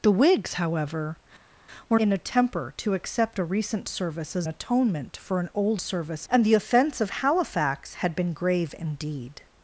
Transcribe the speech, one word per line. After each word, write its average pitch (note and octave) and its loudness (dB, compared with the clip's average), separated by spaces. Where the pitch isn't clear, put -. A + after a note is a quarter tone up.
The G#3+ 6
Whigs, A#3+ 4
however, D#3+ -4
were A3+ 4
in G#3+ 4
a G3 2
temper F#3 0
to G3 0
accept A3 -2
a F3+ 0
recent G3+ -4
service D#3+ -6
as E3+ -2
atonement F3 0
for F#3 -2
an F3 -2
old G#3 0
service; D#3+ -6
and A#3+ 6
the A3 6
offence B3 4
of G3+ 0
Halifax B3+ 0
had E3+ -2
been F3 0
grave F3+ 0
indeed. D3 -6